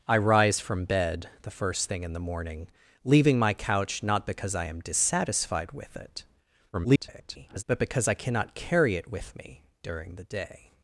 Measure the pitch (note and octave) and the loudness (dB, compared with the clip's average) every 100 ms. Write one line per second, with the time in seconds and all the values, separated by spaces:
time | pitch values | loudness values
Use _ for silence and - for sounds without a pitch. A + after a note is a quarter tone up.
0 | - A2+ G#2 G#2+ G#2 - - F#2+ F2+ G2 | 2 2 6 6 6 2 -2 -4 0 0
1 | E2+ E2 - - - - G2 F2+ - F#2+ | 0 -2 -10 -14 -16 -6 -4 -2 -4 -4
2 | F2 E2 F2 E2+ E2 D#2+ F2 _ _ _ | -6 -6 -6 -6 -6 -10 -14 _ _ _
3 | B2 D3 D3 B2+ G#2+ G2+ - G2+ G2 - | 6 6 8 6 2 0 0 0 0 -4
4 | G#2 G#2 - F#2+ G2+ F#2+ E2 E2 E2+ - | 0 0 -2 -6 -4 -4 -4 -8 -4 0
5 | - F3 F3 - - E2+ E2 - - - | 2 0 0 -2 -2 -4 -4 -12 -14 -14
6 | - - - _ _ _ _ F#2+ G2 C#3 | -14 -16 -18 _ _ _ _ -4 4 4
7 | - - - - - - - B2 A2+ C3 | 4 -16 -18 -18 -12 -10 -4 -2 0 0
8 | A2+ G#2 - A#2 - - - E3+ C#3 F2+ | 0 0 -2 -2 -4 -8 0 4 4 2
9 | - F#2+ - - - - _ _ - E2 | -4 -10 -10 -14 -18 -20 _ _ -10 -10
10 | E2+ F2 - G2 E2+ - - _ | -10 -14 -10 -8 -8 -12 -20 _